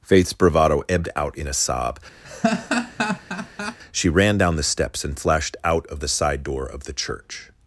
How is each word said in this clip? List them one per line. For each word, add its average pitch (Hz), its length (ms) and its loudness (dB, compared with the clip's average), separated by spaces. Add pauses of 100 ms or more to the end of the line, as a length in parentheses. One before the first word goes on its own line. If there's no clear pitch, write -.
Faith's 92 300 6
bravado 78 560 4
ebbed 85 260 -2
out 73 220 -4
in 73 100 -8
a 69 60 -6
sob. 62 460 -4 (1900)
She - 180 0
ran 101 280 4
down 87 200 4
the 76 60 -2
steps - 420 -2
and 71 140 -6
flashed 78 460 0
out 82 220 0
of 71 140 -12
the 73 80 -4
side 71 340 0
door 67 240 -6
of 65 180 -14
the - 80 -10
church. - 580 -10 (160)